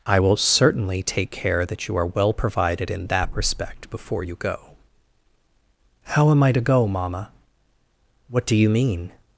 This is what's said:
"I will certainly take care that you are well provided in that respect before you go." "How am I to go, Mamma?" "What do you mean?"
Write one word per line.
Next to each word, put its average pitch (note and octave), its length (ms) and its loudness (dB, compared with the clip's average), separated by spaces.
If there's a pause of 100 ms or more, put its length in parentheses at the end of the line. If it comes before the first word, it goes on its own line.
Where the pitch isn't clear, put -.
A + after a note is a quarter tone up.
"I G2 140 4
will F#2+ 180 4
certainly G2 640 0
take - 280 -4
care F2 340 -2
that - 220 -8
you G2+ 80 -6
are F2 100 0
well G2+ 280 0
provided F2+ 560 -2
in F2+ 180 -6
that F#2 260 -2
respect - 560 -6
before - 340 -6
you F2 140 -8
go." - 420 -8 (1300)
"How D3+ 280 2
am C#3+ 120 6
I C3+ 100 4
to B2 80 2
go, B2 260 2
Mamma?" F#2 440 -6 (1000)
"What A#2+ 180 -2
do A2+ 80 2
you G#2+ 140 6
mean?" G#2+ 440 0 (240)